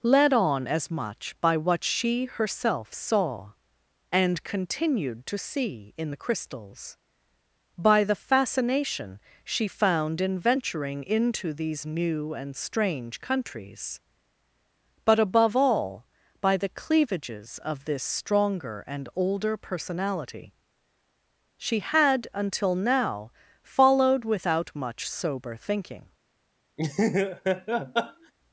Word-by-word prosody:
Led 275 +4 +7
on 150 - +3
as 150 +4 -1
much 110 -11 -6
by 165 -1 +5
what 170 +2 +1
she 240 +1 +1
herself 220 - -2
saw 135 - -1 0.6
and 180 -2 +3
continued 185 - -2
to 205 - -3
see 200 - -5
in 160 -2 -4
the 145 - -6
crystals, 130 - -6 0.8
by 210 +4 +6
the 210 0 +1
fascination 260 - +1 0.2
she 220 - 0
found 165 -5 +1
in 190 0 0
venturing 160 - 0
into 215 -3 0
these 155 -1 -4
new 155 -1 -2
and 140 -2 -8
strange 150 - -2
countries, 120 - -5 1.0
but 220 0 +6
above 225 +2 +4
all 200 - +2 0.3
by 195 -1 +4
the 195 +1 -2
cleavages 180 - -1
of 150 -3 -5
this 145 -4 -2
stronger 190 - 0
and 140 -1 -7
older 200 +4 0
personality, 190 0 -5 1.0
she 225 -3 -1
had 275 - +4
until 200 -2 0
now 195 - 0 0.3
followed 265 -1 +5
without 175 -7 0
much 125 -5 -5
sober 130 -8 -4
thinking. 205 - -6
185 Hz, 105 wpm, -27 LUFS, 145-225 Hz, 1.0 s, Led